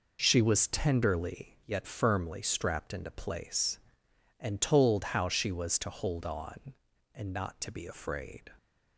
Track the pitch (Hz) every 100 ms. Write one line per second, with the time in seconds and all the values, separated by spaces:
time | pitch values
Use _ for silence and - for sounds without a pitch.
0 | _ - - 127 110 104 - - 151 131
1 | 110 87 87 - - _ - 95 - -
2 | 120 101 85 98 - - 95 78 - 92
3 | 82 - - 85 - - - - - _
4 | _ _ _ _ 131 101 - 147 131 104
5 | - - 90 - 104 87 85 - - -
6 | 104 85 82 76 - - 139 - _ _
7 | _ - 101 92 95 - - 110 87 -
8 | - 71 62 - - - _ _ _